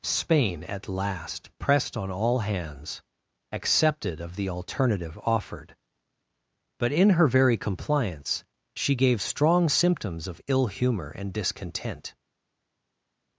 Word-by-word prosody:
Spain 115 - +1
at 100 +2 -8
last, 95 0 -5
pressed 140 -1 +2
on 100 -4 -4
all 115 +7 +1
hands, 80 - -5 0.5
accepted 150 - +2
of 85 +1 -9
the 100 -1 -3
alternative 90 - -2
offered; 115 -2 -2 1.0
but 120 - +1
in 185 +8 +6
her 170 -3 +6
very 130 -2 +5
compliance, 100 - -2 0.3
she 140 - +1
gave 125 -4 +3
strong 165 - +3
symptoms 110 - +1
of 85 -2 -10
ill 130 -2 +2
humor 105 -6 -1
and 100 +5 -7
discontent. 105 0 -5
105 Hz, 115 wpm, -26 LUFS, 90-135 Hz, 1.0 s, in